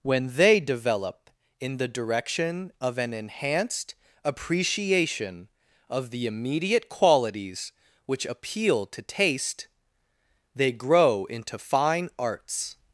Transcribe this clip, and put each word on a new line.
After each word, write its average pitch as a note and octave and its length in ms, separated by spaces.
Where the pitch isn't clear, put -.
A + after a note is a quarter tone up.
When C3 320
they G3+ 240
develop A#2 680
in C3 160
the B2+ 120
direction B2+ 920
of B2+ 180
an A#2+ 160
enhanced C#3+ 840
appreciation E3+ 1300
of B2+ 220
the A#2+ 140
immediate C#3 640
qualities G#2+ 880
which C3+ 200
appeal C#3 600
to - 140
taste, - 680
they C3+ 160
grow B2 540
into A2+ 320
fine D#3+ 600
arts. - 600